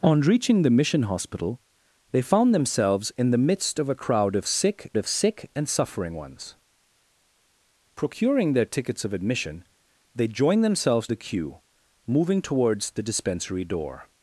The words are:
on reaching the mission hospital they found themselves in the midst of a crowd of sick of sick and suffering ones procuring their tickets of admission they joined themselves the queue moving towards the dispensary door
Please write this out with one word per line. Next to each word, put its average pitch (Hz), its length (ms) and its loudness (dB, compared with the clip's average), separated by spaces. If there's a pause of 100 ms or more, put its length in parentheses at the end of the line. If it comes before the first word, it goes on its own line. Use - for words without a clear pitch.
on 156 180 6
reaching 208 420 4
the 127 80 6
mission 139 320 4
hospital 95 580 -4 (500)
they 127 120 2
found 226 320 4
themselves 104 640 0
in 123 120 2
the 120 80 2
midst - 420 0
of 143 120 -4
a 131 60 -2
crowd 104 380 0
of 98 120 -2
sick - 500 -4
of 104 120 -2
sick - 480 -2
and 143 140 -4
suffering 87 460 -4
ones 69 400 -14 (1400)
procuring 214 580 0
their 120 120 2
tickets - 400 -6
of 101 80 -4
admission 92 520 -4 (500)
they 117 120 0
joined 151 380 2
themselves 135 420 0
the 113 100 -4
queue 76 440 -8 (460)
moving 170 360 2
towards 120 500 0
the 110 100 -6
dispensary 95 600 -4
door 78 460 -8 (120)